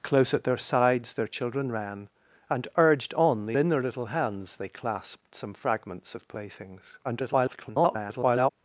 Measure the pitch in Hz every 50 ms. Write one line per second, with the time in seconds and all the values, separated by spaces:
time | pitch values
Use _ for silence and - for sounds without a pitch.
0 | - - 143 135 131 - - 127 - 131 127 117 - - - 127 123 123 127 123
1 | 117 - - - 113 104 - - 127 120 117 139 139 127 117 110 104 101 101 101
2 | 101 - _ _ _ _ _ _ _ _ 147 127 120 - _ - 165 160 156 135
3 | - - - - 165 160 127 107 104 107 117 135 151 175 160 135 127 127 - 127
4 | 120 104 123 165 143 110 101 98 98 92 - _ 98 95 - - - 117 107 80
5 | - - - _ _ _ - - - 104 98 - - 131 113 107 - 104 90 90
6 | _ - - 113 _ _ - 110 104 101 - - 101 95 95 92 - - - -
7 | _ 131 120 120 135 113 156 131 127 131 - - - - 107 139 170 175 - 110
8 | 104 101 110 131 123 127 120 123 127 139 _ _